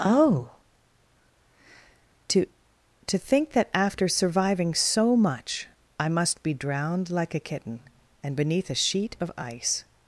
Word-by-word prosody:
Oh! 215 - +5 1.8
to - - +4 0.6
to 195 - 0
think 280 - +1
that 230 -4 +2
after 195 +1 +1
surviving 185 -1 +2
so 220 +8 +4
much 185 - 0 0.3
I 155 +2 0
must 170 +1 +1
be 155 -1 -2
drowned 150 +7 -3
like 170 -1 -2
a - - -1
kitten 120 -6 -10 0.4
and 140 -1 -5
beneath 160 +4 -1
a - - -5
sheet 195 - 0
of 175 +1 -5
ice. 120 -2 -2
175 Hz, 130 wpm, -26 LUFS, 150-195 Hz, 1.8 s, Oh